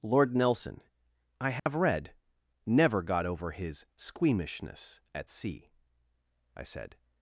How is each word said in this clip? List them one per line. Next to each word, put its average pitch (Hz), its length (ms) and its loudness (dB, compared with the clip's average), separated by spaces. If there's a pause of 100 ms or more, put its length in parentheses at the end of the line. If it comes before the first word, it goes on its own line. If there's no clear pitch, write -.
"Lord 123 320 4
Nelson, 123 460 2 (580)
I 131 120 -2
have 135 240 -4
read, 120 400 0 (500)
never 117 380 4
got 87 240 0
over 85 240 -4
his 80 340 -8 (100)
squeamishness - 1040 -2 (120)
at 73 160 -8
sea," - 440 -8 (840)
I - 60 -12
said. - 360 -10 (240)